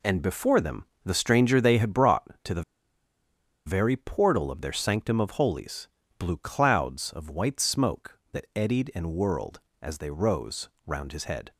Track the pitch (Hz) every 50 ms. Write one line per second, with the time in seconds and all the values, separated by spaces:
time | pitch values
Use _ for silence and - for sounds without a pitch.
0 | - 104 95 85 73 92 - - - 254 277 208 92 76 60 52 - _ _ _
1 | _ 95 90 - - - 117 120 123 117 131 131 117 120 120 113 107 104 92 123
2 | 135 120 80 - _ - - _ _ - 95 85 82 _ _ _ _ _ _ _
3 | _ _ _ _ _ _ _ _ _ _ _ _ _ - 92 95 107 117 131 127
4 | _ - - - 202 196 156 98 73 69 65 64 - 69 - - - 104 101 110
5 | - - 113 113 107 98 - - 147 117 80 65 - - - - - _ _ _
6 | _ _ _ _ 92 87 85 - _ - - - 143 135 120 80 69 64 65 65
7 | - - - 82 78 76 71 80 104 139 135 - - - - 139 135 104 - -
8 | _ - - _ _ _ - - - _ _ 104 107 107 120 127 127 - - 87
9 | 82 85 80 87 101 98 85 65 50 - - - _ _ _ _ - 71 76 -
10 | 78 73 73 78 101 110 95 69 58 52 - - - - _ _ _ - 76 71
11 | 71 69 76 78 - - 80 58 50 - _